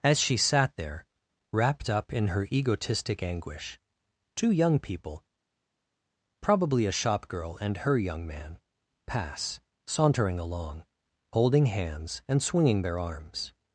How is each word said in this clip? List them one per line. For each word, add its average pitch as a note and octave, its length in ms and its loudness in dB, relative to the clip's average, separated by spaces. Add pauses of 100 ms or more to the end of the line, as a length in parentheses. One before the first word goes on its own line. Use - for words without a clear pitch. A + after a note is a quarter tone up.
As D3+ 160 4
she - 200 0
sat C#3 380 2
there, D2+ 280 -8 (480)
wrapped A#2+ 380 0
up G#2+ 220 -2
in A2 160 0
her G2 220 -2
egotistic A#2 720 -2
anguish, F2 560 -8 (560)
two A#3 160 2
young E3 280 4
people, - 440 -6 (1200)
probably D3+ 460 4
a F#2+ 40 0
shop - 380 -2
girl E2+ 320 -8
and G#2 180 -2
her C#3 200 2
young E2+ 280 -4
man, D#2 320 -10 (480)
pass, - 540 -6 (240)
sauntering A2+ 540 2
along, E2+ 460 -8 (480)
holding B2+ 340 6
hands, E2 600 -4
and C#3 140 2
swinging C3+ 400 2
their F2 180 -2
arms. D#2+ 540 -8 (220)